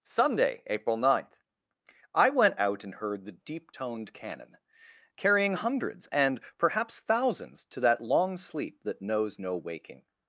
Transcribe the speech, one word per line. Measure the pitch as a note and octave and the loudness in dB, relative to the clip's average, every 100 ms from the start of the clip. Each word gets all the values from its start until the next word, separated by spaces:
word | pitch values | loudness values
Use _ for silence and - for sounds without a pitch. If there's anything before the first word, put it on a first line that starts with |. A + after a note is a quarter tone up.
Sunday, | - - C#4+ G3 F#2 A#1 | -2 2 2 4 2 0
April | - G#2+ - A2+ | -6 -4 -2 2
ninth. | C3 A#2+ - _ _ _ _ _ _ _ _ | 4 2 -2 _ _ _ _ _ _ _ _
I | - A3+ | 2 4
went | D4 G#3 - | 6 4 4
out | G2+ G2+ | 0 0
and | G2+ | -8
heard | - G#2+ G2+ | -8 -6 -6
the | F#2+ | -10
deep | F2+ - D#3+ D#3+ | -14 -10 -12 _
toned | - B2+ A2+ G#2+ | -10 -8 -8 -10
cannon, | - A2 C#2+ A#1 _ _ _ - - _ - | -12 -12 -12 -14 _ _ _ -20 -20 _ -4
carrying | G3 G3+ G3+ | 2 2 2
hundreds | F#3+ A#3 C4+ A2 F2 - | 0 -2 -2 -4 -8 -4
and | D3 C3+ B2+ - _ | 2 2 0 -12 _
perhaps | E3 G#3+ A3+ - | 0 0 -4 -8
thousands | - A#3 C4 - D2 C2+ - | -2 2 2 -2 -8 -16 -12
to | - | 2
that | A#2+ A#2 | 4 4
long | A2+ C#3+ F#3 F3+ | 2 2 2 -4
sleep | - D#3 G2+ _ | -8 -6 -6 _
that | G#2+ - | -6 -6
knows | G2 A2 G#2+ G2 | -2 0 0 -4
no | F#2+ F2+ | -4 -4
waking. | D#2+ E2 - C2 _ _ | -6 -10 -12 -20 _ _